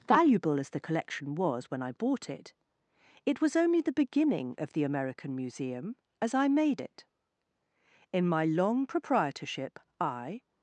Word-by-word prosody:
Valuable 205 - +6
as 140 - -6
the 150 - -5
collection 150 -2 -4
was 150 -9 -1
when 135 -2 -6
I 125 0 -5
bought 240 - -2
it, - - -11 0.7
it 285 - 0
was 315 -1 +3
only 340 0 +5
the 315 0 -1
beginning 280 - +1
of 155 -2 -7
the 155 -2 +1
American 135 -1 -3
Museum 130 - -6 0.3
as 225 +2 0
I 270 +1 +4
made 290 -1 +3
it. - - -12 1.1
In 180 -1 +2
my 160 -2 +2
long 195 +12 +2
proprietorship 155 - -1 0.2
I 155 - -4
175 Hz, 150 wpm, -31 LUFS, -, 1.1 s, Valuable